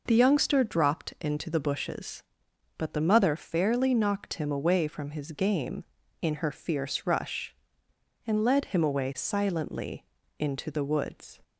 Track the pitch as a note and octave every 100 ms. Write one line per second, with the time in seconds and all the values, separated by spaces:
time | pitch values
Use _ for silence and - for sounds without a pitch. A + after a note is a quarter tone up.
0 | - A3+ B3+ C#4+ - C#4 A#3 E3+ D3 D#3
1 | - - D3+ D3 - D#3+ C#3+ C#3+ - -
2 | - - _ _ _ _ _ - D#3 D3+
3 | D#3+ A3+ F#3 D3 - E3 G3 A#3+ C4 B3
4 | G#3 G3+ - - D3 C#3+ D#3 F#3 D3+ -
5 | C#3+ D3 D3 D3+ G3 F#3+ B2+ - - _
6 | _ _ D#3+ D3+ D#3 - - D3 C#3 -
7 | - D#3+ - - - _ _ _ _ _
8 | _ _ - G#3+ A3 C#4 - F3+ D#3 C#3
9 | C3 - - G3+ G3+ E3+ - - - D2+
10 | _ _ _ _ D3 C3+ - D3 C#3+ D3+
11 | - - - - _